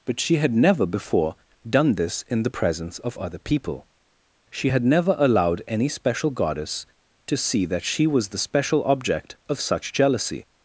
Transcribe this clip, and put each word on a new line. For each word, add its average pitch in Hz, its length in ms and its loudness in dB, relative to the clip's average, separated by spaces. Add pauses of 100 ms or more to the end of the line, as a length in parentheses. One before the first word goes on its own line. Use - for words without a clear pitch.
But 123 140 -2
she - 180 2
had 147 160 2
never 131 320 4
before 87 500 0 (340)
done 135 260 4
this 85 320 -2
in 113 160 0
the 113 60 0
presence 85 520 -2
of - 200 -8
other 85 220 -8
people; - 480 -4 (640)
she - 180 -2
had 127 160 2
never 170 340 4
allowed 95 480 2
any 110 220 -2
special 143 420 -2
goddess 78 560 -4 (400)
to 147 100 -2
see 98 300 -2
that 85 180 -4
she - 220 0
was 139 220 2
the 98 100 -8
special - 460 0
object 123 520 -2 (120)
of 143 120 -4
such - 320 -2
jealousy. 135 540 0 (200)